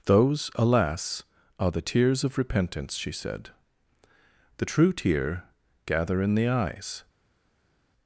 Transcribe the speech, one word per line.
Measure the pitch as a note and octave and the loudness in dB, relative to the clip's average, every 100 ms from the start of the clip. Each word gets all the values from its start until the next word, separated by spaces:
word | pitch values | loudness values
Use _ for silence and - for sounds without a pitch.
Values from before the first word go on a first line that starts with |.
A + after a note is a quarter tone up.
"Those, | - G2+ C3 D3 - | 6 6 6 0 -4
alas, | - A#2 B2 D#2+ D#2+ - - - _ _ - | 0 2 4 2 -2 -8 -10 -14 _ _ -2
are | F#2+ | -2
the | E2+ | 0
tears | D2+ A#2+ B2 C3 | 0 2 2 2
of | C#3 C3 | -2 -2
repentance!" | B2+ G#2+ F2 D#2 C#2+ | -2 0 -2 -4 -10
she | - - | -10 -10
said. | - - G#1 - _ _ _ _ _ _ _ _ _ _ - | -8 -10 -10 -12 _ _ _ _ _ _ _ _ _ _ -8
"The | |
true | - - F3+ | -4 4 2
tear | F3+ G2+ D2 C2+ F2 - _ _ _ | 4 0 2 0 -4 -10 _ _ _
gather | - D#2+ E2 F#2 | -4 -2 0 0
in | G2+ | 2
the | G#2+ A#2 | 0 0
eyes. | B2+ F#2 - - - _ _ _ _ _ _ _ _ _ _ | 0 -4 -6 -14 -14 _ _ _ _ _ _ _ _ _ _